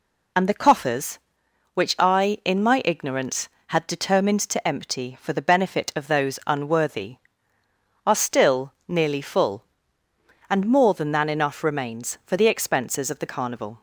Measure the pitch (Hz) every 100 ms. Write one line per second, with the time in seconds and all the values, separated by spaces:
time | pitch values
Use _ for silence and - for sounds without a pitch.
0 | _ _ _ 180 185 - 294 233 135 120
1 | - - _ _ _ _ _ - 175 -
2 | 185 190 196 208 - 190 220 262 - 165
3 | 143 131 131 - - _ _ 165 - 170
4 | - 196 196 208 - - 175 139 - -
5 | 127 127 - 151 143 180 185 - - 156
6 | 143 147 135 - - 143 143 160 151 -
7 | 98 127 _ _ _ _ _ _ _ _
8 | - 214 - 294 175 131 135 _ - 175
9 | 156 143 - 196 131 101 _ _ _ _
10 | _ _ _ _ _ 196 202 277 233 180
11 | 147 147 151 151 147 - 160 147 123 113
12 | 120 - _ 220 220 - - 151 113 -
13 | 139 147 - - 123 120 107 113